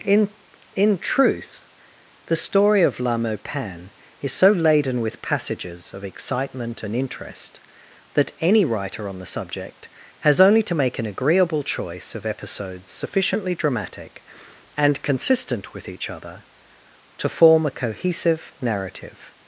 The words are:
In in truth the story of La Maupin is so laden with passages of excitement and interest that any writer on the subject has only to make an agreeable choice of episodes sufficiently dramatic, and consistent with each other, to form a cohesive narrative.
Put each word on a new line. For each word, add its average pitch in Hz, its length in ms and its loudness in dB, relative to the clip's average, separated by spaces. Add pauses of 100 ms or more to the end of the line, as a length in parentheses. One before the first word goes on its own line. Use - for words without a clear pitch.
In 202 260 4 (460)
in 202 220 2
truth - 680 0 (580)
the 165 100 0
story 202 460 4
of 147 180 2
La 123 180 2
Maupin 107 760 -4 (280)
is 139 140 -4
so 190 180 6
laden 151 480 2
with 113 220 -4
passages 95 720 -6
of 101 100 -8
excitement 123 760 -6
and 107 140 -4
interest - 640 -6 (560)
that 143 240 2
any 196 260 4
writer 104 420 -4
on 95 120 -8
the 92 60 -10
subject - 640 -8 (320)
has 147 200 4
only 208 220 8
to 175 120 -2
make 131 220 0
an 117 80 -2
agreeable 151 580 2
choice 92 520 -6
of 101 100 -8
episodes 95 640 -6
sufficiently 185 640 -2
dramatic, 107 720 -4 (540)
and 147 260 2
consistent 131 720 -2
with 98 140 -10
each 90 220 -10
other, 85 340 -14 (720)
to - 120 -4
form 160 380 6
a 139 40 0
cohesive 160 880 -2
narrative. 98 720 -4 (140)